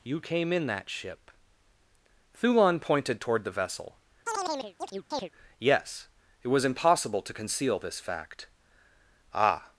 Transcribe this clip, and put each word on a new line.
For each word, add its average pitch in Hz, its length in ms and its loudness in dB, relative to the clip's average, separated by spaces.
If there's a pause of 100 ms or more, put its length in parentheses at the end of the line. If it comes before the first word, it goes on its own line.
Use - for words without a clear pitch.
"You 139 160 -4
came 170 320 -2
in 175 140 2
that 104 240 -4
ship?" - 400 -12 (1040)
Thulon 214 480 4
pointed 135 400 0
toward 113 220 0
the 101 160 -4
vessel. - 400 -6 (1600)
"Yes." - 500 0 (360)
It 120 60 -6
was 131 140 4
impossible 131 600 2
to - 100 -12
conceal 110 460 -2
this - 200 -8
fact. - 480 -10 (840)
"Ah." 98 320 2 (140)